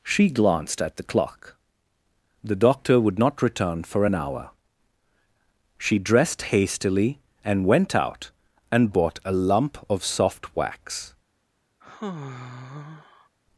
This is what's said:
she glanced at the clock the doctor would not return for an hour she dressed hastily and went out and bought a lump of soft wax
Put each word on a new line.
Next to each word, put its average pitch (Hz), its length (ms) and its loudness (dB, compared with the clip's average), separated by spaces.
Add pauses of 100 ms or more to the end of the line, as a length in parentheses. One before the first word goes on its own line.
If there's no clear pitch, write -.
she - 260 2
glanced 98 520 2
at 80 160 -6
the - 60 -12
clock - 520 -4 (880)
the 107 120 -2
doctor 123 440 4
would 104 200 2
not 123 220 2
return 87 420 -2
for 101 220 0
an 101 100 2
hour 71 360 -6 (1300)
she - 200 -2
dressed 113 460 2
hastily 98 760 0 (240)
and 98 220 0
went 156 280 2
out - 380 -4 (400)
and 117 200 2
bought 85 340 0
a 98 60 -4
lump 98 460 0 (120)
of 98 140 -2
soft - 520 -4
wax - 580 -8 (2500)